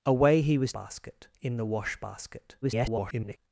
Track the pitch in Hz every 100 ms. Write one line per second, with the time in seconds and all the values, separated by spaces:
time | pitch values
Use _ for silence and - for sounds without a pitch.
0 | - 127 143 160 151 143 127 104 98 -
1 | - _ - _ 131 120 110 110 104 -
2 | 101 104 - - _ - 135 113 113 113
3 | 95 120 104 - _